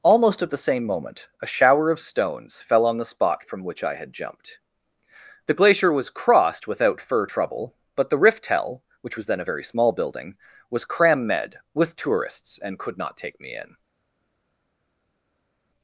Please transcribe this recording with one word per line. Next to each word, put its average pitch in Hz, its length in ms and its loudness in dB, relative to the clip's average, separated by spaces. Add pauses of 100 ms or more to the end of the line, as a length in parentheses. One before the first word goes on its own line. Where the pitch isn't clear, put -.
Almost 220 380 4
at 170 80 -4
the 143 80 -6
same 127 260 -2
moment 87 440 -6 (160)
a - 40 -10
shower 147 440 4
of 156 80 -2
stones 73 600 -4
fell 117 280 4
on 117 100 0
the 117 80 -6
spot 87 380 -2
from 95 200 -12
which 87 200 -8
I 73 120 -4
had 76 160 -14
jumped. - 480 -14 (880)
The 156 80 0
glacier 190 380 4
was 139 180 -2
crossed 113 580 2
without 107 320 0
fur 110 280 -2
trouble, 101 500 -6 (220)
but 135 120 0
the 151 80 0
RifTel, 131 640 0 (200)
which - 160 -10
was 107 100 -10
then 95 140 -2
a 87 40 -6
very 80 200 -6
small 117 300 0
building, 78 440 -8 (320)
was - 160 -4
cram 151 400 2
med, 90 320 -4 (160)
with 160 240 -2
tourists, - 640 -4
and 95 180 -10
could 90 200 -10
not 85 180 -8
take - 240 -14
me 64 140 -14
in. 85 220 -16 (2000)